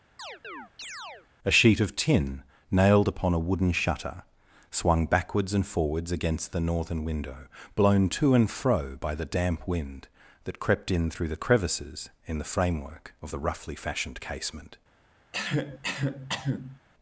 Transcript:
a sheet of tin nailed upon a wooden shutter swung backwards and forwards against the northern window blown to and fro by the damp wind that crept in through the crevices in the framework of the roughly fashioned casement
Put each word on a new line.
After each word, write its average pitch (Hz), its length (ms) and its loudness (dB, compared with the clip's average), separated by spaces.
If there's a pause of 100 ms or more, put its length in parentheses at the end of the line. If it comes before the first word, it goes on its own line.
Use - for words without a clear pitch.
(1400)
a - 60 0
sheet 110 300 6
of 101 160 0
tin 69 480 0 (260)
nailed 101 380 6
upon 90 260 0
a 82 60 2
wooden 90 320 2
shutter 73 500 -4 (480)
swung 82 380 2
backwards 95 460 0
and 101 120 2
forwards 82 460 -2
against 82 400 -2
the 90 80 -2
northern 82 440 0
window 73 440 -6 (260)
blown 101 360 6
to 135 260 4
and 113 120 6
fro 76 520 0
by 78 160 -2
the 78 100 -4
damp 90 420 -2
wind 71 400 -4 (360)
that - 160 -8
crept - 320 0
in 82 180 2
through 82 200 -4
the 78 120 -6
crevices 87 680 0 (180)
in 80 100 -4
the 73 60 -4
framework 78 800 -4
of 76 80 -10
the 76 100 -6
roughly 78 380 -6
fashioned - 420 -6
casement - 600 -10 (2250)